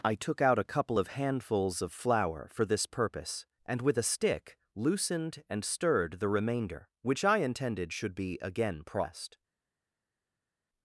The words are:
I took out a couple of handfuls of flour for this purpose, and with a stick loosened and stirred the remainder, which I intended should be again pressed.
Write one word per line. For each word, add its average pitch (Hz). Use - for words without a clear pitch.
I 110
took -
out 127
a 104
couple 120
of 95
handfuls 113
of 87
flour 95
for -
this 104
purpose, -
and 120
with 139
a 113
stick -
loosened 160
and 104
stirred 95
the 104
remainder, 104
which 131
I 202
intended 120
should 104
be 92
again 95
pressed. -